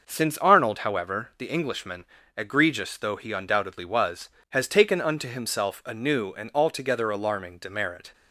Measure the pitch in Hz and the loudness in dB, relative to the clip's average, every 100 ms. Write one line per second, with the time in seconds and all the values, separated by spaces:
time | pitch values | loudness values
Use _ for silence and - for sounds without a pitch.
0 | - - 160 151 180 196 120 104 110 98 | -12 0 0 2 6 6 6 0 0 -2
1 | 87 98 113 _ 123 156 143 107 98 90 | -2 -4 -6 _ -4 -4 -2 -6 -8 -12
2 | - - _ - 104 131 160 117 90 - | -14 -20 _ -10 0 4 4 2 -8 -6
3 | 107 101 110 101 95 104 95 92 87 113 | -4 -4 -6 -6 2 2 2 -8 -2 0
4 | 95 87 - _ _ 131 127 196 208 180 | 0 -2 -16 _ _ -2 2 4 6 4
5 | 160 156 127 127 113 - 101 - - 113 | 0 -2 -6 -6 -4 -2 -2 -4 -12 -4
6 | 135 139 98 - 107 147 156 - 131 120 | 0 0 -2 -8 -4 0 0 0 -2 0
7 | 110 101 107 101 92 90 95 104 98 87 | 0 0 -2 -2 -6 -14 -8 -4 -4 -4
8 | - _ _ | -18 _ _